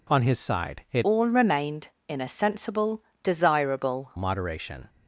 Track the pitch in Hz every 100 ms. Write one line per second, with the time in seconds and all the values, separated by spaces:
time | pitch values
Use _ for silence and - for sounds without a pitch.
0 | - 143 123 123 - 92 80 - _ 127
1 | 117 220 233 247 220 147 147 151 - _
2 | - 143 131 - 208 214 - 208 220 220
3 | _ _ - 165 175 151 139 135 135 127
4 | 135 - 95 95 90 80 - 67 - _